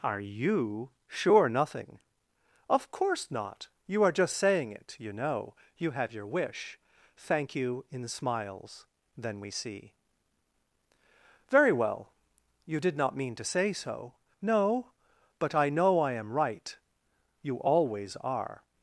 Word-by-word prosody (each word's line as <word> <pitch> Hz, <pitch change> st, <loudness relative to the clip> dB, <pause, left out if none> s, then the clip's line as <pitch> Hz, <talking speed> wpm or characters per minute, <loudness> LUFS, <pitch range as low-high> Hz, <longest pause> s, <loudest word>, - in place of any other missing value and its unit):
Are 100 Hz, -, -1 dB
you 115 Hz, -, -2 dB, 0.2 s
sure 430 Hz, +2 st, +6 dB
nothing. -, -, -2 dB, 0.7 s
Of -, -, +3 dB
course 380 Hz, -2 st, -1 dB
not. -, -, -7 dB, 0.2 s
You 205 Hz, +2 st, +3 dB
are 190 Hz, -, +7 dB
just 180 Hz, -2 st, +2 dB
saying 185 Hz, -, +3 dB
it. 105 Hz, -, -15 dB
You 110 Hz, -2 st, -10 dB
know 140 Hz, +7 st, -4 dB, 0.2 s
you 165 Hz, -1 st, -2 dB
have 130 Hz, -4 st, -3 dB
your 105 Hz, -2 st, -10 dB
wish. 100 Hz, -, -5 dB, 0.4 s
Thank 145 Hz, -2 st, -2 dB
you 130 Hz, -1 st, -3 dB
in 125 Hz, -3 st, -9 dB
smiles. 115 Hz, -6 st, -6 dB, 0.3 s
Then 110 Hz, -4 st, -7 dB
we 100 Hz, 0 st, -11 dB
see 100 Hz, 0 st, -8 dB, 1.6 s
Very -, -, +8 dB
well. -, -, -1 dB, 0.5 s
You 155 Hz, -1 st, -3 dB
did 180 Hz, -2 st, 0 dB
not 135 Hz, -3 st, 0 dB
mean 130 Hz, -4 st, -4 dB
to -, -, -11 dB
say 190 Hz, +3 st, +1 dB
so. 125 Hz, -7 st, -8 dB, 0.3 s
No 220 Hz, +3 st, +2 dB, 0.5 s
but -, -, -1 dB
I 145 Hz, -1 st, +5 dB
know 175 Hz, +4 st, +5 dB
I 140 Hz, -5 st, +2 dB
am 110 Hz, -1 st, -7 dB
right 150 Hz, -7 st, -1 dB, 0.7 s
You 135 Hz, -4 st, -4 dB
always 120 Hz, -, +1 dB
are. -, -, -5 dB
135 Hz, 140 wpm, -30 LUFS, 110-180 Hz, 1.6 s, Very